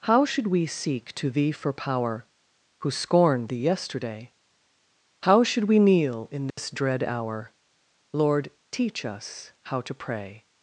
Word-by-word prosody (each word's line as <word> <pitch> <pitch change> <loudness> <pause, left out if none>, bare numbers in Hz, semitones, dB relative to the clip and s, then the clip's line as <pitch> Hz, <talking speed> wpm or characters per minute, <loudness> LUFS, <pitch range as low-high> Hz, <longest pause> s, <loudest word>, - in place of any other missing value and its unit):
How 235 +5 +6
should 275 -4 -1
we 180 -3 +2
seek 130 -6 -5
to 145 - -3
Thee 145 +3 +1
for 145 0 -3
power, 125 -4 -3 0.5
Who - - -2
scorned 140 -4 +3
Thee 125 -1 -5
yesterday? 125 - -3 0.9
How 200 +6 +8
should 235 -2 +1
we 215 0 +6
kneel 150 - +4
in 140 -1 -6
this 135 - -7
dread 130 -2 -1
hour? 115 -2 -5 0.6
Lord, 145 -1 +2 0.2
teach 240 -5 -3
us 100 -1 -10
how 130 -1 -4
to 125 +3 -8
pray. 110 -5 -9
140 Hz, 145 wpm, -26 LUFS, 120-175 Hz, 0.9 s, How